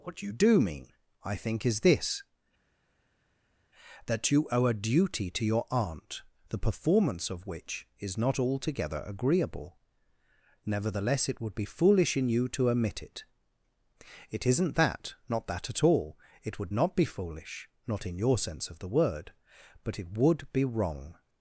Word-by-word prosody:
"What 180 -2 -11
you 100 - -5
do 210 - +6
mean, 70 -9 -2 0.3
I 100 - -4
think, 110 +3 -4
is 115 -3 +1
this; 400 - +4 1.8
that - - +1
you 145 +2 +4
owe 120 +1 +3
a 120 - +2
duty 110 - +1
to 110 +5 -1
your 110 +2 +1
aunt, 100 - -3 0.3
the - - -5
performance 140 - +1
of 90 -1 -9
which - - -8
is 95 - -6
not 130 +4 +1
altogether 130 - -2
agreeable. 130 - -1 0.8
Nevertheless 105 +5 0
it 130 - -5
would 110 -4 -6
be 105 - -3
foolish 180 - +4
in 130 -2 +1
you 120 +2 +2
to 125 0 +1
omit 120 -3 0
it." - - -13 1.1
"It - - -6
isn't 140 +6 +3
that; 160 -2 +1
not 115 -2 -3
that - - -5
at - - 0
all. 75 - +3 0.2
It - - -8
would 95 - -7
not 165 - +1
be 175 - +5
foolish, 85 - -9 0.2
not 105 -3 -5
in 90 -1 -7
your 125 +4 +3
sense 90 -5 -4
of 85 - -16
the 95 - -10
word, 140 - 0 0.5
but - - -6
it 95 +1 -11
would 145 +1 +3
be 135 0 +3
wrong. 85 - -4
115 Hz, 165 wpm, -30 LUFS, 100-140 Hz, 1.8 s, do